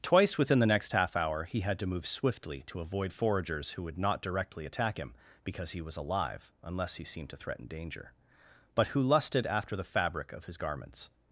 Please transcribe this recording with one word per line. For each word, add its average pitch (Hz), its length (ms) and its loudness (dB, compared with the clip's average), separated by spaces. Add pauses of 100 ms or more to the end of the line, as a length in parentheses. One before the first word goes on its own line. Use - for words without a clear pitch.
Twice 196 360 6
within 139 220 6
the 117 60 8
next 107 280 4
half 92 220 2
hour 80 280 0
he 87 180 -4
had 95 180 0
to 104 60 -2
move 90 220 -2
swiftly 76 560 -2
to - 160 -10
avoid 92 340 -4
foragers 87 600 0
who 92 100 -8
would 78 140 -8
not 98 240 0
directly 92 440 -4
attack 110 340 -2
him 67 160 -8 (300)
because 87 280 -6
he 85 100 -6
was 80 140 -8
alive 73 560 -4 (120)
unless 87 320 -4
he 82 80 -8
seemed 76 260 -6
to - 60 -12
threaten - 300 -8
danger - 480 -10 (680)
but 107 80 6
who 139 140 2
lusted 135 440 4
after 101 300 -2
the 95 80 -4
fabric 85 480 0
of - 140 -10
his 87 100 -8
garments. 69 560 -8 (220)